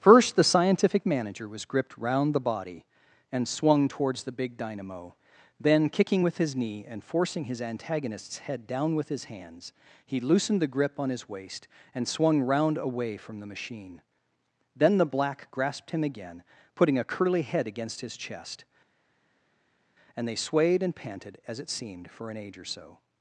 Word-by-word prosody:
First, 235 +3 +11
the 175 - +8
scientific 190 +4 +5
manager 115 -5 -2
was 105 -1 -10
gripped 135 0 -2
round 135 +5 +1
the 145 - +2
body 95 - -5 0.5
and 125 -2 -1
swung 145 +3 +4
towards 135 -2 -2
the 130 - -8
big 125 -1 -6
dynamo, 95 -6 -10 0.5
then, 155 0 +5
kicking 200 0 +3
with 175 -2 +1
his 155 -5 0
knee 110 -5 -5
and 110 -4 -11
forcing 170 +3 -1
his 125 -1 -7
antagonist's 115 -2 -6
head 125 -2 -8
down 145 +7 -1
with 150 -1 -2
his 140 -5 -5
hands, 85 -6 -15 0.3
he 130 -2 -3
loosened 185 - +3
the 155 - +2
grip 140 +2 -1
on 135 - -1
his 125 -4 -5
waist 95 -2 -11 0.3
and 120 -2 -4
swung 160 -2 +3
round 150 +5 +2
away 120 -5 -4
from 105 +1 -14
the 105 - -13
machine. 100 -3 -11 0.8
Then 165 +6 +6
the 175 - +5
black 140 0 -3
grasped 135 +1 -4
him 160 -3 -1
again, 90 -11 -8 0.3
putting 150 -7 +5
a 120 - +1
curly 180 +6 +1
head 115 - -2
against 110 0 -8
his - - -9
chest, - - -10 1.5
and 120 0 -4
they 115 -1 -5
swayed 165 - +3
and 180 -4 -1
panted - - -13
as - - -9
it - - -11
seemed 90 -2 -7
for 115 0 -12
an 110 - -9
age 100 -2 -13
or - - -17
so. - - -10
130 Hz, 180 wpm, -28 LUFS, 110-155 Hz, 1.5 s, First